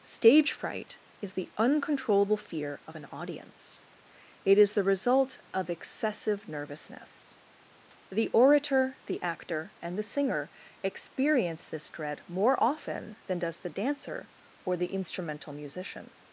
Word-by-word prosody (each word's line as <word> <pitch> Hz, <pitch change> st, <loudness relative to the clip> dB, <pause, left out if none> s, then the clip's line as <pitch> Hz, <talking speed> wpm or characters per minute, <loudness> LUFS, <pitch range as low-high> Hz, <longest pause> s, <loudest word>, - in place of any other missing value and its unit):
Stage 285 Hz, +6 st, +7 dB
fright -, -, -6 dB, 0.2 s
is 195 Hz, -3 st, -6 dB
the 185 Hz, -, -5 dB
uncontrollable 235 Hz, -5 st, +3 dB
fear 150 Hz, -8 st, -6 dB
of 160 Hz, 0 st, -11 dB
an 155 Hz, -, -10 dB
audience. -, -, -9 dB, 0.6 s
It 195 Hz, +1 st, +7 dB
is 205 Hz, -1 st, +8 dB
the 205 Hz, -2 st, +1 dB
result 250 Hz, +7 st, +3 dB
of 190 Hz, -1 st, -2 dB
excessive 205 Hz, +4 st, -3 dB
nervousness. 145 Hz, 0 st, -10 dB, 0.7 s
The 220 Hz, +4 st, 0 dB
orator, 265 Hz, +1 st, +5 dB
the -, -, -3 dB
actor 165 Hz, -2 st, -4 dB
and 175 Hz, +4 st, -5 dB
the -, -, 0 dB
singer 280 Hz, +5 st, -1 dB, 0.3 s
experience 195 Hz, -, 0 dB
this 155 Hz, -1 st, -6 dB
dread 150 Hz, -2 st, -6 dB
more 205 Hz, +10 st, +3 dB
often 240 Hz, -5 st, -2 dB
than 185 Hz, -2 st, -2 dB
does 170 Hz, -1 st, -4 dB
the 180 Hz, -, -6 dB
dancer 265 Hz, -, -4 dB, 0.3 s
or 180 Hz, -1 st, 0 dB
the 180 Hz, +2 st, -2 dB
instrumental 170 Hz, -5 st, -5 dB
musician. 150 Hz, +5 st, -9 dB
195 Hz, 130 wpm, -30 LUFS, 170-250 Hz, 0.7 s, is